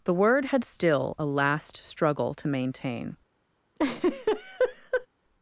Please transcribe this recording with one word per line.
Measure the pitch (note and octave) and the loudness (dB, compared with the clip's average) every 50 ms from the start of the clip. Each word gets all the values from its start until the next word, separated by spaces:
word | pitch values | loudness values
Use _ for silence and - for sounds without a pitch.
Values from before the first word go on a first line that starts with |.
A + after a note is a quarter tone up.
| _ | _
The | - F3+ | 0 2
Word | F3+ G3+ A3 B3+ C#4+ C#4 | 4 4 4 4 4 2
had | C4+ C#4+ C4 A#3+ | 2 0 0 0
still | - - - F3+ E3 D3+ C3+ C3 - - | -2 -4 0 2 4 4 2 0 -2 -4
a | - D#3 | -4 -4
last | C#3+ C#3 C#3 C#3 C#3 D3 D3+ - - - | 0 2 2 2 2 2 0 -4 -8 -14
struggle | - - - - - E3+ D3+ D3 C3+ A#2+ A#2+ D3 | -12 -12 -12 -2 0 2 2 2 2 -2 -2 -4
to | - - | -4 -4
maintain. | D#3 C#3 C3 B2+ C3 B2+ - - C3+ A#2+ A#2 - - - _ _ _ _ _ _ _ _ _ _ _ _ _ D#4 C4 A#3+ - - F4+ - - - A4 G#4+ - - - - - C5 - - - - - - - - _ _ _ _ _ _ _ | -2 -2 0 -2 -4 -6 -6 -6 -6 -6 -6 -8 -10 -12 _ _ _ _ _ _ _ _ _ _ _ _ _ -2 -2 -2 0 0 0 0 0 -2 -2 -2 -2 -4 -16 -2 0 0 0 0 -12 -8 -4 -4 -4 -4 _ _ _ _ _ _ _